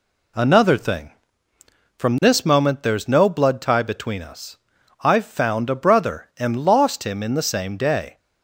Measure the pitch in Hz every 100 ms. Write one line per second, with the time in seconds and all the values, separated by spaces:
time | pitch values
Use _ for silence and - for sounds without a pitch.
0 | _ _ _ - 123 196 202 127 - 87
1 | 76 _ _ _ _ _ _ _ _ _
2 | 123 123 226 247 165 143 143 135 117 107
3 | - 139 196 160 135 127 - 117 110 104
4 | - 98 80 67 - - _ _ _ _
5 | 143 208 - - 117 110 120 127 185 220
6 | 120 78 - - 120 117 160 233 285 -
7 | 110 101 107 139 - 101 92 101 135 135
8 | 69 _ _ _